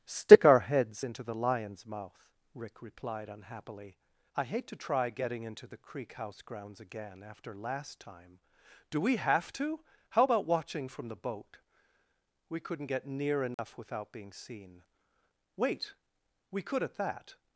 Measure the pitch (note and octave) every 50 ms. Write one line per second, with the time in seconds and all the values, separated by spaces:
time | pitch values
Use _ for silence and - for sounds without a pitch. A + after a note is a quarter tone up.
0 | _ - - - - - G#3 - - D#3 C3+ B2 F#2+ A#2 D3 C#3 A#2+ A2 A#2 -
1 | - B2 A2+ - A2+ A#2 A2+ A2+ A#2 B2 B2+ A#2 A2 G#2 G2+ - - A2 G#2+ G#2
2 | G2 F2+ _ - - _ _ _ _ _ _ B2+ A#2 G#2+ _ - B2 G#2+ _ -
3 | - A#2+ A2 G#2+ G#2+ G#2 G#2 G#2 G2+ G#2+ B2 G#2+ - - G#2+ G2+ G2+ G2 F#2 _
4 | _ _ _ _ _ _ _ - C3+ A#2 E3 A#3+ B3+ - - - - - D3+ C3+
5 | B2 A#2+ A2 - B2+ A#2 A#2+ A#2 A2+ A2+ G#2+ - - A2 - - _ - - C#3+
6 | A#2+ - - - A#2 G#2 - - - - A#2+ G#2 G2+ G#2 G2+ F#2 G#2+ F2+ - A2
7 | G#2+ G#2 F#2 F#2+ G2+ G#2+ G#2+ - - A#2+ G#2 G2 G#2+ A#2+ C3+ C#3 C#3 - - _
8 | - G#2+ F#2+ E2+ F2 F2 F2+ - _ _ _ _ _ - - - _ _ - D3
9 | E3+ B3 C4 F#3 B2 - C#3 E3 - - - - C#4 D4+ D#4+ - _ _ - _
10 | _ _ - G#3+ B3+ C4 A#3+ G#3 E3 D#3 E3+ D#3+ D3+ - - D#3+ C3+ B2+ - -
11 | C3 A#2 A2 G2 - B2+ A2+ G#2 - _ - - _ _ _ _ _ _ _ _
12 | _ _ _ _ _ _ _ _ _ _ D#3+ E3 D#3+ - F3 C#3 D3 C3 C3+ B2+
13 | - C#3+ C3+ C3+ C#3+ C#3+ D3 C#3+ C3 B2 B2 A#2 A2+ - - - A2+ - B2+ G#2+
14 | G#2+ _ - A#2 G2+ G2+ F#2+ - - - A#2+ G#2 G2 F2+ F2+ F2+ - _ _ _
15 | _ _ _ _ _ _ _ _ _ _ _ - A3 C#4 - - - - - _
16 | _ _ _ _ _ _ _ _ _ _ - G3 F#3 - C#4 C4 - - - -
17 | G3+ D3+ G2 E2+ - - - _ _ _ _